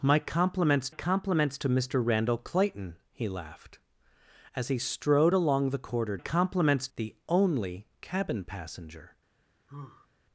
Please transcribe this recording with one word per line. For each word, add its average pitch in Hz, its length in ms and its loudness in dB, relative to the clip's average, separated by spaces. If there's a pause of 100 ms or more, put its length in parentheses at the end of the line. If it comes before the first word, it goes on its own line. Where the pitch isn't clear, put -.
"My 139 140 4
compliments 160 720 0
compliments 175 680 -2
to 131 100 0
Mister 127 300 0
Randall 113 380 2
Clayton!" 101 600 -4 (140)
he 117 160 -6
laughed, 85 520 -10 (760)
as 127 120 -4
he 135 100 0
strode 147 560 4
along 143 400 2
the 131 80 -2
quarter 110 380 -2
compliments, 160 720 2 (100)
the 110 180 -6 (120)
only 131 600 0 (120)
cabin 180 440 -4
passenger. 82 720 -12 (1200)